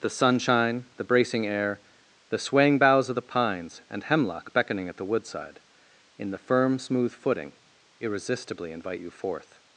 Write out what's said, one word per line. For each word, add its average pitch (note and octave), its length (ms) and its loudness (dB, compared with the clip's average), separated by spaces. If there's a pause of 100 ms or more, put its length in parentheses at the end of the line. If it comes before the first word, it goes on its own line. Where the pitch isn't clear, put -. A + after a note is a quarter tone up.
The A2+ 80 -2
sunshine, B2 760 2 (120)
the A2 60 -8
bracing A#2+ 420 2
air, G#2 340 -2 (500)
the A2 100 -4
swaying C#3 400 4
boughs C3+ 280 6
of B2 100 -4
the A#2+ 60 -2
pines F#2+ 680 -4
and G#2 160 -8
hemlock A2 480 -2
beckoning G2+ 340 0
at F2 80 -10
the - 80 -8
woodside, F2+ 560 -6 (560)
in G#2 140 -8
the F#2+ 80 -8
firm C3 400 2
smooth B2 340 0
footing, E2+ 420 -4 (460)
irresistibly G#2 680 -6
invite F2 300 -10
you F2 100 -12
forth. - 500 -10 (160)